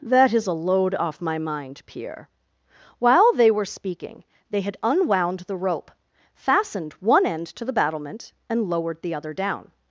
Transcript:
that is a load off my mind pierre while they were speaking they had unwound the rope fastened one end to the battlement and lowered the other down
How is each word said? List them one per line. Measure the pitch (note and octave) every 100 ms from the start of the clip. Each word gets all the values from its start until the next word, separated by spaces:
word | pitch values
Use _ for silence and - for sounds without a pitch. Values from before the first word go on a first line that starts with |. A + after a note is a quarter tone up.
that | A3 B3+ C4
is | A3+ G3
a |
load | E3 F3 F#3+ F#3
off | F3+ E3 -
my | E3 D#3+
mind | D#3+ D3+ C3+ C#3
pierre | - - A2+ - - _ _ _ _ _ _ _
while | A#3+ C#4+ A#4
they | D4+ A3+
were | G#3
speaking | G3 - F#3+ F3 D3 - _ _ _
they | G3+
had | G3 G3
unwound | A3+ D#4+ D#4+ F#3+ F3 F3+
the | F3+
rope | F#3+ F#3 D#3+ _ _ _ _ _
fastened | _ - D#4 G#4+ F#3+ D#3
one | - G3 D4+
end | D#4+ D#3+ E3+
to | -
the | A#3
battlement | A3 D#3 D#3 D3 G#3 - _ _
and | A#3 G3
lowered | E3+ E3 D#3+
the | F3
other | D#3+ D#3
down | D3+ G3 D3+ - _ _